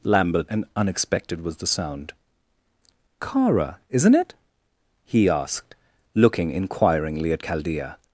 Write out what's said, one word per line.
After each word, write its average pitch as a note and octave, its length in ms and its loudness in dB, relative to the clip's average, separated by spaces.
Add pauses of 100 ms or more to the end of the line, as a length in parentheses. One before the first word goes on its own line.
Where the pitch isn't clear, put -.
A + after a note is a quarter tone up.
Lambert F2 480 2
and G#2+ 160 -4 (120)
unexpected F#2+ 640 -2
was E2 160 -8
the F#2 100 -8
sound. D2 460 -6 (1080)
"Kara, C3+ 580 0 (100)
isn't E3+ 260 4
it?" F4+ 200 0 (720)
he G#2+ 240 2
asked, - 460 -4 (380)
looking G#2+ 380 2
inquiringly D#2+ 800 0
at - 120 -6
Chaldea. D#2 560 -6 (160)